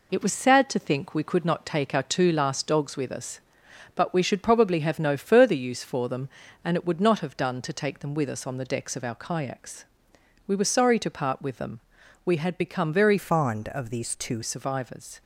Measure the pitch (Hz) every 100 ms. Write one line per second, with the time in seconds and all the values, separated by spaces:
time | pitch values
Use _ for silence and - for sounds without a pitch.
0 | _ 185 208 - 254 269 269 208 - 143
1 | - 156 151 180 165 151 - 160 139 139
2 | - - 180 156 139 131 - 156 143 -
3 | 127 - - - _ _ _ - - -
4 | 175 185 175 196 - 233 208 170 156 156
5 | 151 143 - 226 254 151 123 120 - 127
6 | 123 127 135 - - - 175 175 170 165
7 | 214 214 143 - 131 127 - 147 143 -
8 | 147 147 131 123 135 127 127 131 - 135
9 | 123 113 - 165 131 - - - - _
10 | _ _ _ _ - 196 202 - 247 226
11 | 165 - 139 131 139 123 - 113 _ _
12 | - _ - 170 175 - 175 - 160 165
13 | 214 202 - 165 135 110 107 143 113 120
14 | 117 - - 113 113 131 139 135 123 -
15 | - -